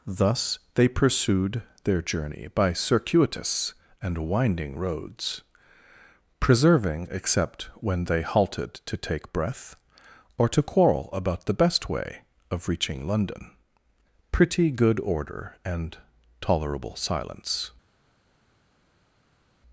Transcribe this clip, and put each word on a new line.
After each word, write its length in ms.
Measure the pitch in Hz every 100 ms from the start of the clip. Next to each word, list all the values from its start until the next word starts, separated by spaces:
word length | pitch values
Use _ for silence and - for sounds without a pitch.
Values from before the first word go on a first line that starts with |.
Thus 540 | - 95 98 127 - - _
they 140 | - 123
pursued 720 | - 135 - - 95 95 117 - _
their 180 | - 90
journey 480 | - 85 73 - 73
by 180 | - 95
circuitous 1000 | 87 - 117 - 170 143 - - - - - _ _
and 160 | 92 82
winding 640 | 80 101 127 85 73 71
roads; 640 | 90 78 - - - - _ _ _ _ _ - - _ _ _
preserving, 680 | - 120 156 160 95 78 87
except 520 | 95 - - 82 - - -
when 300 | 107 90 85
they 160 | 82
halted 540 | 80 110 98 - 65 -
to 200 | - -
take 380 | - 78 -
breath, 420 | 85 82 - - - _ _ - - _ -
or 100 | 117
to 120 | -
quarrel 480 | - - 170 69 -
about 340 | 95 95 87 -
the 80 |
best 360 | 101 175 - -
way 320 | 65 50 - _ _ _
of 200 | 87 -
reaching 380 | 85 - 69 73
London, 440 | 107 98 - - _ _ _ _ _ _ _ _
pretty 400 | - 175 - 165
good 280 | 123 113 110
order 560 | 101 80 71 - 101 - 95
and 320 | 87 82 - _ _ _ _
tolerable 560 | - 85 73 71 58 -
silence. 760 | - 80 50 50 - - - - _ _ _ _ _ _ _ _ _ _ _ _ _ _ _ _ _ _ _